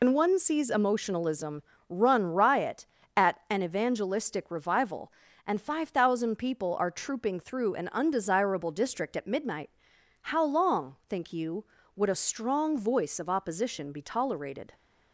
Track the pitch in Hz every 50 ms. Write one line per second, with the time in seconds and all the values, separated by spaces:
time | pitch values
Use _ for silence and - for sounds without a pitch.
0 | 240 254 262 294 320 349 381 370 - - 311 302 294 240 - 214 208 202 208 214
1 | - - 190 170 170 160 156 147 156 151 147 147 _ _ _ _ _ _ 175 180
2 | 220 254 269 233 196 170 160 185 208 247 277 240 156 123 - - - _ _ _
3 | _ _ _ 208 190 175 165 - _ _ 208 196 185 170 165 196 220 247 254 208
4 | 208 185 190 196 - - - 196 - - 170 160 147 175 175 226 269 190 160 95
5 | - - _ _ _ - - - _ - 208 202 - - 294 320 320 - - 277
6 | 247 254 254 233 240 226 220 - 240 254 262 _ 196 175 170 - 175 175 170 -
7 | - - 277 240 - 208 185 175 - - - 262 240 202 - - 175 - - -
8 | 277 330 294 240 196 208 190 190 202 202 190 175 156 165 151 175 233 262 - -
9 | 160 - - 165 - 185 214 294 302 233 156 151 - _ _ _ _ _ _ _
10 | _ _ _ _ - - 277 330 320 294 277 320 370 370 262 175 139 127 139 _
11 | _ _ 208 180 165 - - 165 160 160 165 208 - _ _ _ _ _ _ 190
12 | 202 196 185 - - - - - 220 247 277 294 311 311 311 254 196 220 254 247
13 | 160 - - - 165 170 185 196 - 175 160 170 165 170 - - 143 143 143 147
14 | 143 - - 226 254 277 208 143 143 139 135 - - - - _ _ _ _ _
15 | _ _